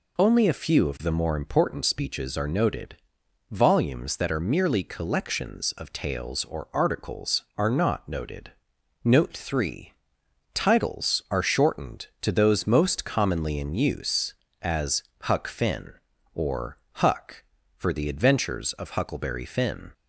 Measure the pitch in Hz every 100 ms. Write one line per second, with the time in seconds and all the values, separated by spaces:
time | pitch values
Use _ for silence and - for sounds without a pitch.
0 | _ - 208 233 208 - - 156 80 69
1 | 80 82 82 78 71 - 175 - - -
2 | 139 - 65 69 73 90 113 60 - -
3 | _ _ _ _ _ 95 127 190 80 62
4 | 65 - 85 78 87 160 185 110 - -
5 | 85 151 - - 57 50 - - 78 -
6 | 76 62 62 65 - 80 - 139 160 -
7 | - 50 - - _ - 104 131 165 76
8 | - 73 57 50 - _ _ _ _ _
9 | 120 127 - - - 135 87 50 50 _
10 | _ _ _ _ _ - 190 226 104 101
11 | - - _ 95 - - 151 - 67 -
12 | - _ - 92 107 104 - 120 185 -
13 | - - 101 85 78 73 71 87 139 50
14 | - - - - _ _ 87 80 73 -
15 | _ _ - 98 - - 117 58 50 -
16 | _ _ _ - 76 64 60 - _ -
17 | 160 - - - _ _ _ _ 90 78
18 | 73 71 123 139 - 62 55 - 92 -
19 | 87 76 67 62 62 - 123 64 85 _